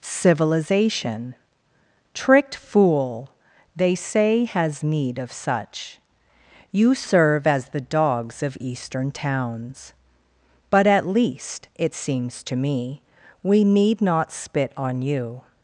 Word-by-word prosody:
Civilization, 160 - +1 0.8
tricked 275 +1 +4
fool, 140 - +1 0.5
they 180 +1 +2
say 215 +5 +1
has 165 -9 -2
need 145 -4 -2
of 125 -2 -8
such. - - -7 0.7
You 230 +7 +4
serve 160 - +3
as 140 -5 +2
the 150 - -7
dogs 125 -4 -1
of 140 -2 -4
Eastern 130 +1 -6
towns. 125 -3 -6 0.8
But 195 +1 +5
at 200 -3 +5
least, 230 +6 -2
it 165 -1 -2
seems 125 -4 -5
to 125 - -6
me, 130 0 -4 0.4
we 205 +2 +4
need 205 +2 +3
not 165 -5 +1
spit 140 -5 -4
on 130 -1 -4
you. 130 -3 -4
150 Hz, 115 wpm, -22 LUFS, 130-195 Hz, 0.8 s, But